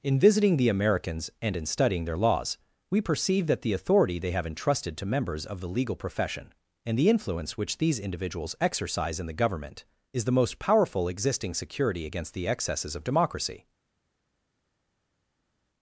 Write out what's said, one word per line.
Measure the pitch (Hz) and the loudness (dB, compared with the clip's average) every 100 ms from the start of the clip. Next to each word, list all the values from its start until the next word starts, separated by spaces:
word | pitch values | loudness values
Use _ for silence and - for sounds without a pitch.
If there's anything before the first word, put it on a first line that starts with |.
In | 143 135 | 2 6
visiting | 196 208 202 156 | 6 8 4 4
the | 120 | 4
Americans | 98 107 95 - 82 - _ | 4 4 2 0 -6 -6 _
and | 110 | -4
in | 92 78 | -2 -4
studying | - 127 90 | 2 2 2
their | 82 82 | -2 0
laws | 113 80 60 - _ _ _ | 2 2 -2 -10 _ _ _
we | 208 | -2
perceive | 208 156 - 190 | 0 -2 2 0
that | 160 123 | 2 0
the | 117 | 2
authority | 95 - 202 123 87 | -2 4 4 4 2
they | 90 | 0
have | 90 82 | 0 -2
entrusted | 80 - 143 87 78 | -2 0 0 -2 -6
to | |
members | 95 131 90 78 | -2 -2 -2 -4
of | - 95 | -6 -8
the | 90 | -4
legal | 101 123 | -2 -2
profession, | 87 87 - 87 - - _ _ _ | -4 -4 -4 -4 -6 -12 _ _ _
and | 117 113 | -4 2
the | 175 | 4
influence | 226 - 85 80 - | 2 0 -4 -4 -6
which | 104 - | -6 -2
these | 165 127 | 0 0
individuals | 98 87 90 87 82 - | -4 -4 -4 -4 -6 -2
exercise | 175 - 90 - 82 80 | -2 -2 -4 -4 -4 -4
in | 82 | -6
the | 78 | -2
Government, | 117 85 71 - - _ _ | -2 -2 -8 -14 -20 _ _
is | 127 | -4
the | 110 | 0
most | 127 120 - | 2 0 -2
powerful | - 214 190 98 87 | 2 4 4 0 -2
existing | 90 123 - 95 | -2 -2 -2 -4
security | 85 87 - 127 87 78 | -6 -8 -2 -2 0 -6
against | 87 82 | -6 -8
the | 92 90 | -4 -4
excesses | 127 - 76 76 78 | -2 -4 -4 -6 -6
of | |
democracy. | 123 147 170 - - - _ _ _ _ _ _ _ _ _ _ _ _ _ _ _ _ _ _ _ _ _ _ | -2 0 0 -2 -8 -10 _ _ _ _ _ _ _ _ _ _ _ _ _ _ _ _ _ _ _ _ _ _